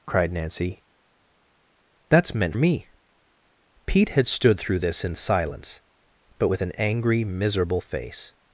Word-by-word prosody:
cried 90 -2 +1
Nancy, 85 +1 -4 1.3
"that's 165 -3 +5
meant 95 -3 -1
me." 160 +6 +1 1.0
Pete 200 +3 +3
had 135 -3 +2
stood 110 -6 +5
through 95 -4 -2
this 85 +1 -1
in 85 -3 -4
silence, - - 0 0.6
but - - +2
with 95 0 -1
an 90 -1 -4
angry, 115 +1 0
miserable 95 -2 -1
face. - - -8
100 Hz, 125 wpm, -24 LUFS, 90-115 Hz, 1.3 s, that's